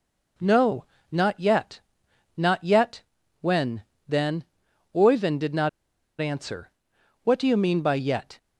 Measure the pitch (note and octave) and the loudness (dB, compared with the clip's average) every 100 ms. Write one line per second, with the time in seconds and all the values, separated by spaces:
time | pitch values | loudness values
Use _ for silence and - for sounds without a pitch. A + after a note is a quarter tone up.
0 | _ _ _ _ F#3 A3+ B3 C3 _ _ | _ _ _ _ 2 2 2 -2 _ _
1 | _ E3 G3 - F#3 G#3+ - - _ _ | _ -2 -2 0 0 0 -2 -20 _ _
2 | _ _ _ - E3+ F#3 E3+ G#3 A#3 - | _ _ _ -2 -2 0 2 2 2 -6
3 | _ _ _ _ E3+ F3+ C3 A2+ - _ | _ _ _ _ -2 0 -2 -6 -14 _
4 | - D3 D3 D#3+ - _ _ _ _ E3 | -4 -2 -2 -4 -10 _ _ _ _ 2
5 | G#3 C4 F#3+ D3 D3+ D#3 D3+ _ _ _ | 4 4 -2 -2 -4 -2 -4 _ _ _
6 | _ - D3+ C#3+ - F#2+ F2 _ _ _ | _ -8 -6 -6 -8 -14 -14 _ _ _
7 | _ _ - B3+ C4 A3+ F#3 F3 D3+ C#3 | _ _ -2 0 2 2 2 0 0 -2
8 | C3+ B2+ - - _ | -2 -4 -6 -20 _